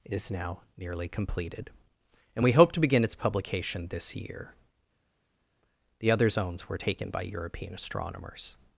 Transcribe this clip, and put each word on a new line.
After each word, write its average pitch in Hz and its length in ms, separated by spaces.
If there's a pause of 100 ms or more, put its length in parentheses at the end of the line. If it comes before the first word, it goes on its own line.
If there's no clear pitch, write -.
is - 260
now 87 300 (160)
nearly 87 300
completed, - 600 (680)
and 113 100
we 123 80
hope 165 200
to - 80
begin 131 240
its 107 100
publication 98 720
this - 280
year. - 380 (1500)
The 110 120
other 113 180
zones 90 380
were - 100
taken 98 360
by 92 120
European 90 500
astronomers. 87 840 (220)